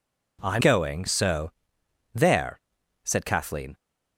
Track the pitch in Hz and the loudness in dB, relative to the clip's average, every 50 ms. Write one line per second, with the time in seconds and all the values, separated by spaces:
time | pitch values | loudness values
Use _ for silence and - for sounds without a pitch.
0 | _ _ _ _ _ _ _ _ - 95 98 117 127 156 123 95 80 71 73 82 | _ _ _ _ _ _ _ _ -4 -2 0 4 4 4 4 4 2 -2 -4 -6
1 | 95 - - - 104 95 82 76 78 82 _ _ _ _ _ _ _ _ _ _ | -4 -4 -2 0 0 0 0 -2 -4 -8 _ _ _ _ _ _ _ _ _ _
2 | _ _ _ 117 147 180 139 87 67 62 62 _ _ _ _ _ _ _ _ _ | _ _ _ 2 2 4 4 2 0 -4 -10 _ _ _ _ _ _ _ _ _
3 | _ - - 101 - - 104 85 - - 80 73 67 71 - _ _ _ _ _ | _ -4 -4 -4 -2 0 -2 -2 -2 -4 -8 -8 -8 -10 -14 _ _ _ _ _
4 | _ _ _ | _ _ _